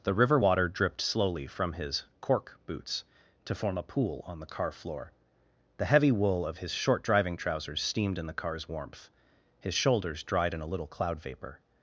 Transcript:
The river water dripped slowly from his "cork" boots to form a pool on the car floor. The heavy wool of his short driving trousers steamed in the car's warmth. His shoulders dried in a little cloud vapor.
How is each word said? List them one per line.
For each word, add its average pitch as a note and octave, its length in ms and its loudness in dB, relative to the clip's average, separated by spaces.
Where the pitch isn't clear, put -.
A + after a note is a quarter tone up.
The G2+ 100 0
river B2+ 260 4
water F#2 320 4
dripped F#2 320 0
slowly F2+ 460 0
from F2+ 260 -4
his D2+ 320 -6
"cork" - 460 -2
boots - 360 -8
to A2 100 -4
form F#2+ 220 -2
a E2+ 60 -4
pool G2 420 -2
on E2+ 140 -10
the D2+ 80 -12
car E2+ 240 -4
floor. D2+ 400 -10
The F#2 100 -2
heavy C#3+ 240 6
wool G2 360 2
of E2 120 -6
his F2 120 -6
short - 320 0
driving G2 340 2
trousers D#2 460 -4
steamed G2+ 340 0
in D#2+ 100 -6
the D#2 60 -8
car's D#2+ 360 -6
warmth. D2+ 420 -10
His F2+ 160 -4
shoulders F#2+ 480 2
dried F2 300 2
in E2 80 -4
a D#2 60 -4
little E2 200 -4
cloud E2+ 320 -2
vapor. C2+ 400 -12